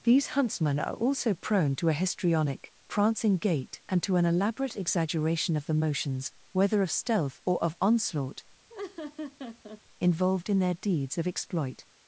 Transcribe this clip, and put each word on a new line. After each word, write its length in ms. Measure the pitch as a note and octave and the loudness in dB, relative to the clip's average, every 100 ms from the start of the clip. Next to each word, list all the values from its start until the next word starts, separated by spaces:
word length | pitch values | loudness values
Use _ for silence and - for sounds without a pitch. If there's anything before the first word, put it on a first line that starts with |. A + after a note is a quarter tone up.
These 260 | - C4 - | 6 4 4
huntsmen 500 | C#4 B3+ - D3+ C#3+ | 0 -2 0 0 0
are 160 | - | -2
also 400 | - B3+ C#4 A#3 | 0 0 0 -2
prone 400 | F3+ - G#3 D3 | -2 0 2 2
to 140 | C#3 E3 | 2 0
a 40 | |
histrionic, 800 | D3 F#3 - F3+ E3 D3 C3+ - _ - | 0 -2 0 0 2 0 -2 -12 _ -6
prancing 500 | - G#3 A3 G#3+ F#3+ | 0 2 2 0 2
gait 440 | G3+ D3+ C3 - - | 2 0 -2 -12 -2
and 140 | F3+ | -2
to 140 | - | 2
an 100 | F3+ | 2
elaborate 500 | E3+ F3 G3+ A3 C4+ | 4 2 0 -2 -6
exaggeration 800 | A3 F3 F3+ D#3+ D#3+ D#3 E3 - | -4 -2 -2 0 0 0 0 0
of 120 | D#3 D3 | -2 0
the 80 | |
motions, 580 | D#3 D#3 C#3+ C#3+ C3 - - - | 0 2 0 -2 -4 -6 -12 -6
whether 280 | F#3 G3 G3+ | 0 2 2
of 80 | F#3 | 0
stealth 500 | - - A3 C#3+ - | -2 0 0 0 -4
or 180 | - F3+ | -2 0
of 140 | E3+ E3 | -2 0
onslaught, 640 | G3+ A3+ - D3+ C3+ - - - _ A4+ G4 - D4 - D4+ - B3 A3+ G#3 G#3+ - - | 2 2 0 -4 -4 -8 -20 -20 _ -12 -10 -10 -12 -10 -12 -10 -14 -14 -18 -18 -20 0
involved 480 | F3+ E3 F#3 F#3+ F3 | 0 2 0 0 0
in 120 | G3 | 0
their 140 | F3+ | 0
deeds 440 | F3 G#3 E3 C3+ - | 0 0 0 0 -2
of 80 | E3+ | -4
exploit. 600 | - - E3+ C3+ B2+ - _ | -4 -4 -2 -2 -6 -18 _